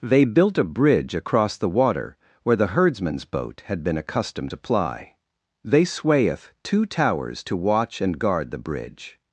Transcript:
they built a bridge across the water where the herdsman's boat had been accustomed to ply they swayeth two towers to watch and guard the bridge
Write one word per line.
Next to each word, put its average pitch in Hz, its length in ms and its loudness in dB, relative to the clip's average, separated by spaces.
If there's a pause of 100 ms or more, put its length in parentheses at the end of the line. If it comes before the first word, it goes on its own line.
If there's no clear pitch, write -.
they 135 220 6
built 170 320 4
a 147 60 2
bridge 90 500 2
across 107 440 0
the 101 120 -2
water 90 480 0 (240)
where 117 140 4
the 110 180 0
herdsman's 107 520 0
boat 60 420 -8
had 90 160 -6
been 82 140 0
accustomed 78 540 -6
to 76 60 -10
ply 78 580 -4 (500)
they 143 180 4
swayeth 139 680 0 (100)
two 214 220 0
towers 82 600 -4
to 98 120 -4
watch 107 440 -2
and 90 160 0
guard 82 340 -2
the 71 80 -8
bridge 60 600 -10 (140)